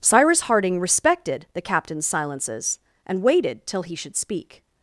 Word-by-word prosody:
Cyrus 315 Hz, +10 st, +7 dB
Harding 205 Hz, -, +1 dB
respected 315 Hz, -, +2 dB
the 175 Hz, -, -6 dB
captain's 160 Hz, -3 st, -2 dB
silences, 140 Hz, -7 st, -3 dB, 0.3 s
and 185 Hz, 0 st, -4 dB
waited 280 Hz, -, +2 dB
till 190 Hz, -3 st, -4 dB
he 170 Hz, -1 st, -11 dB
should -, -, -10 dB
speak. -, -, -5 dB
185 Hz, 150 wpm, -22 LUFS, 160-260 Hz, 0.3 s, Cyrus